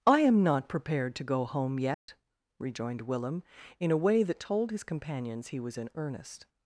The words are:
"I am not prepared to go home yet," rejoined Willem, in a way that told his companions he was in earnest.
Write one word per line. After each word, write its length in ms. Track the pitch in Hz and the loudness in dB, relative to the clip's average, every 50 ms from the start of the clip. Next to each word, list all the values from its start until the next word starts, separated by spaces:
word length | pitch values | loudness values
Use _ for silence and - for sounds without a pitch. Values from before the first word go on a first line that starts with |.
| _ | _
"I 140 | 233 277 302 | 6 6 8
am 200 | 311 269 233 208 | 8 6 6 6
not 260 | 190 170 143 135 131 | 6 6 4 2 0
prepared 480 | - - 151 - - 156 143 127 127 120 | -4 -6 -6 -4 -2 -2 0 -2 -2 -4
to 60 | - 139 | -8 -4
go 220 | 127 135 131 127 | -2 0 0 0
home 320 | 120 - 143 135 131 135 | -2 -2 -2 -2 -2 -2
yet," 380 | 131 127 131 147 _ _ - - _ _ _ _ _ _ _ _ | -2 -2 -2 -4 _ _ -20 -20 _ _ _ _ _ _ _ _
rejoined 440 | _ - 131 117 - 117 120 123 120 | _ -8 -8 -6 -6 -6 -6 -6 -8
Willem, 420 | 113 120 131 123 120 127 156 180 - _ - - - - - _ | -6 -4 -4 -4 -2 -4 -6 -6 -8 _ -20 -20 -20 -20 -8 _
in 120 | 175 165 | 0 2
a 120 | 160 156 165 | 2 4 4
way 200 | 196 220 226 214 | 4 4 4 2
that 160 | 170 165 - | 2 -2 -6
told 320 | - - 202 214 233 226 | -4 -2 -2 -2 0 -2
his 120 | 214 208 - | -4 -8 -6
companions 680 | - 165 151 - 151 151 131 123 117 113 117 117 - | -6 -8 -8 -6 -6 -6 -4 -4 -6 -8 -8 -8 -8
he 100 | - 131 | -8 -6
was 180 | 120 120 117 | -6 -6 -6
in 140 | 123 117 117 _ | -8 -10 -8 _
earnest. 540 | 160 151 147 127 - - - - - - _ _ _ _ | -8 -6 -6 -6 -8 -12 -16 -18 -20 -20 _ _ _ _